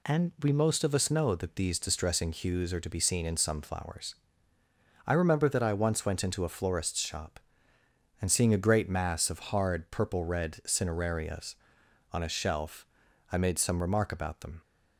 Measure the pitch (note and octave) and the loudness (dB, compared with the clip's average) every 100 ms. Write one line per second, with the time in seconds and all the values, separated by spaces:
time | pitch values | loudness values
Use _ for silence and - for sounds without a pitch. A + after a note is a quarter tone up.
0 | - D#3 F3 - D3 C#3+ D#3+ D#3 D#3 C#3+ | 0 0 0 0 2 4 4 2 2 2
1 | - D3+ C#3+ F2 F2 - F#2 E2+ - - | 2 2 2 0 -4 -2 -2 -2 -2 0
2 | F2+ - E2 D#2+ F#2 F2+ F2 F2 E2 E2+ | 0 0 -2 -4 -2 -2 -2 -4 -4 -2
3 | - F2+ E2 D#2+ - D2+ - - E2+ - | -2 0 -2 -2 -2 -2 -6 -10 -10 -12
4 | - - _ _ _ _ _ _ _ _ | -14 -14 _ _ _ _ _ _ _ _
5 | - D3 F3+ D3+ C#3+ B2 A2+ G2+ A2 A2 | 0 4 6 6 4 4 2 4 2 2
6 | - F#2+ F#2 F#2 E2+ - F#2+ F2+ - - | 0 0 -2 -2 -4 -2 -2 0 -2 -4
7 | - D#2 D#2 - _ _ _ _ _ _ | -6 -8 -12 -18 _ _ _ _ _ _
8 | _ _ F#2+ - A#2+ G#2 G#2 A2 F#2+ F#2 | _ _ 0 4 6 6 6 4 4 0
9 | F2+ E2 - - - G#2 F#2+ F2 E2+ - | 0 -2 -4 -4 -2 0 0 -2 -4 -4
10 | G#2+ F#2 E2+ F2 E2 - - - F2+ E2 | -2 0 -2 -2 -2 -6 -4 -2 0 -2
11 | F2 E2 D#2 D#2+ - - _ _ _ _ | -2 -2 -4 -8 -12 -16 _ _ _ _
12 | _ F2 D#2+ - G2 D2+ D2+ - - _ | _ -6 -4 -2 -2 -2 -4 -10 -20 _
13 | _ _ _ F2+ F#2 F2 - F2 F2 G#2 | _ _ _ 0 0 0 -2 0 0 0
14 | G2+ D#2+ D#2 - - E2 _ _ _ | -2 -4 -8 -8 -14 -14 _ _ _